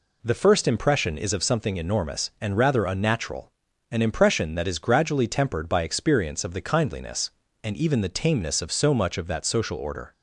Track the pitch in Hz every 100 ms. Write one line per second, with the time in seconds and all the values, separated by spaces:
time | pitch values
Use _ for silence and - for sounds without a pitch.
0 | _ _ 110 117 190 208 - 113 - 143
1 | - 78 104 98 - 117 107 92 82 107
2 | 78 - - _ 110 101 135 127 92 95
3 | 107 113 - 65 - _ _ _ _ 117
4 | 113 - 202 - 85 80 87 80 - 127
5 | 160 143 113 - 135 80 82 92 82 -
6 | - 135 80 73 98 90 - 156 139 65
7 | 62 - - _ _ _ 110 101 160 135
8 | 92 - 160 147 80 - 82 - 147 131
9 | 87 - 85 78 - 117 107 71 73 65
10 | 62 _